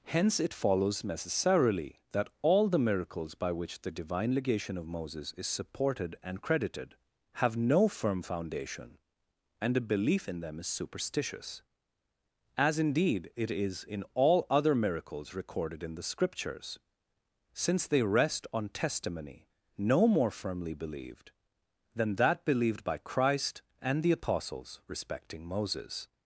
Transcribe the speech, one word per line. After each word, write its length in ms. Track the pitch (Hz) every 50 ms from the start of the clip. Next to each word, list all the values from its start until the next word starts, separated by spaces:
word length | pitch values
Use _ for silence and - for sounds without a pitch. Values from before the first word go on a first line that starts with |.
| _
Hence 340 | - - 165 185 214 - -
it 140 | 156 - -
follows 500 | - - 104 95 95 98 101 104 - -
necessarily 960 | 101 85 82 - 90 - - - 185 190 175 135 117 101 90 76 67 - _ _ _
that 180 | - 101 104 - _ _
all 260 | - 156 185 202 214
the 120 | 202 175 156
miracles 560 | 123 113 101 92 87 _ - 87 80 80 -
by 160 | _ 90 90
which 300 | 87 82 87 - - -
the 100 | - 95
divine 440 | 80 90 82 78 90 90 104 120 127
legation 420 | 139 131 127 113 104 - - 98
of 100 | 90 82
Moses 460 | 80 85 85 80 76 76 78 71 - -
is 100 | - 92
supported 680 | - - - 95 _ - - 135 139 131 - 92 85 85 - -
and 180 | 92 92 98
credited, 540 | - - 160 151 117 90 - - 65 67 - _ _ _ _ _ _ _ _
have 200 | - 127 120 113
no 320 | 117 117 120 139 180 220
firm 340 | 202 - - - 104 95 92
foundation, 760 | 85 - 90 85 82 78 80 73 69 - - - 60 60 - _ _ _ _ _ _ _ _ _ _ _ _ _
and 160 | - 120 123
a 40 | 127
belief 460 | 120 107 110 98 104 131 196 190 -
in 140 | - 90 85
them 180 | 82 80 78 80
is 80 | 82
superstitious, 920 | - - - 85 - - - - - - 147 135 - - 98 - - - - _ _ _ _ _ _ _ _ _ _ _ _ _ _ _ _ _ _ _
as 200 | - 139 151 156
indeed 540 | 156 156 151 131 151 190 180 117 92 80 - _
it 120 | 117 113 107
is 360 | 101 92 101 98 92 - -
in 180 | - 104 101 98 - _
all 320 | 127 131 151 175 180 - _
other 260 | 135 143 143 156 143
miracles 580 | 120 107 98 87 80 - - 80 73 73 - -
recorded 500 | 92 90 - - 98 82 80 80 78 82
in 120 | 82 80
the 80 | 85 -
Scriptures, 760 | - - - 180 180 - - - 85 67 - - - - - _ _ _ _ _ _ _ _ _ _ _ _ _ _ _
since 340 | - - - 180 180 -
they 160 | - 151 135 117
rest 420 | 101 101 117 143 156 - - - - -
on 140 | 113 107
testimony 800 | 101 _ - - 147 - - - - 87 80 76 71 65 - _ _ _ _ _ _ _
no 300 | - 101 110 127 160 214
more 240 | 233 214 160 123 120
firmly 420 | - - - 98 92 90 85 82 78
believed 580 | 71 80 80 76 69 64 64 57 _ _ - _ _ _ _ _ _ _ _ _ _ _ _ _
than 200 | 117 113 107 101
that 280 | 92 120 143 175 - _
believed 400 | 156 139 120 120 113 107 - -
by 140 | - 80
Christ 640 | 73 _ - - 131 127 135 143 139 - - - - _ _ _ _
and 220 | - 127 139 156 156
the 80 | 175
apostles 680 | 165 160 - - 98 80 - - 69 65 64 - - - _
respecting 580 | - - - - - - - _ _ - 80 82
Moses. 640 | 85 90 104 104 95 - 67 53 - - - - _ _ _ _